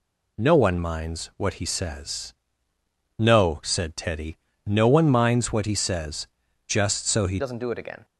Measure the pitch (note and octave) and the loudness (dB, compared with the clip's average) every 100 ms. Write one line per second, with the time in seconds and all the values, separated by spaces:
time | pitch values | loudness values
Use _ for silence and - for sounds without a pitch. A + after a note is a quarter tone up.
0 | _ _ _ - A#2+ E3 G#2 F2 E2+ E2 | _ _ _ -2 4 6 4 2 -4 -4
1 | D#2+ E2 - _ G2 - E2 - F2 C#2+ | -6 -8 -12 _ -4 -4 -6 -6 -6 -10
2 | D2+ - - _ _ _ _ _ _ _ | -10 -10 -12 _ _ _ _ _ _ _
3 | _ - A2 A2+ F2 D#2 - - E2+ - | _ 0 6 6 6 0 -6 -4 -4 -6
4 | - D#2 D#2 - _ _ - G#2 A2+ D3 | -8 -6 -8 -12 _ _ -2 2 6 6
5 | D#3+ A#2+ A#2 A#2+ A#2 A2+ G#2 G2+ - F2 | 4 4 2 2 0 -2 -2 -4 -4 -4
6 | D#2 - - _ _ _ - G#2+ G2+ - | -6 -10 -14 _ _ _ -4 -2 0 -2
7 | - A2+ F#2+ F#2+ C3 A#2+ B2 G2 E2+ - | -2 0 0 -2 -4 -6 -6 -6 -10 -16
8 | _ | _